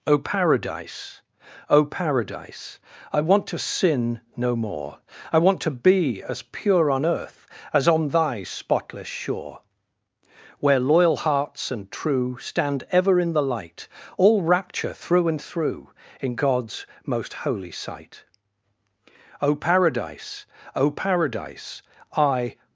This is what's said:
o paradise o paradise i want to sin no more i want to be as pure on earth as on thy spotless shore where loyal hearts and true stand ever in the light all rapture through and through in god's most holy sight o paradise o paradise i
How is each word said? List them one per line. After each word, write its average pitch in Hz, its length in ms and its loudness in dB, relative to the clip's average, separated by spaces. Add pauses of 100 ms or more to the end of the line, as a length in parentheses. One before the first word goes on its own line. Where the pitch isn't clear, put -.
o 147 100 4
paradise 131 1040 -2 (480)
o 151 160 6
paradise 131 920 -4 (340)
i 147 80 4
want 190 240 4
to - 140 -8
sin 120 640 0 (140)
no 123 200 0
more 85 420 -4 (340)
i 165 60 4
want 170 240 4
to 160 100 -2
be 143 520 2
as - 180 -6
pure 175 480 0
on 135 160 0
earth 139 400 -4 (260)
as 139 160 4
on 160 200 4
thy 139 340 0
spotless - 680 -4
shore 78 540 -8 (960)
where 139 220 4
loyal 156 380 4
hearts 143 520 -2
and 107 220 -6
true 127 480 -2
stand 143 520 -4
ever 180 280 4
in 170 140 0
the 151 100 2
light 113 440 -6 (300)
all 202 240 6
rapture 165 520 0
through 175 340 2
and 160 120 -2
through 120 520 -4 (280)
in 127 140 -2
god's 127 540 -2 (180)
most - 400 -4
holy 98 260 -4
sight - 520 -12 (1160)
o 147 140 2
paradise 147 920 -2 (280)
o 139 140 2
paradise 143 920 -4 (340)
i 131 380 0 (200)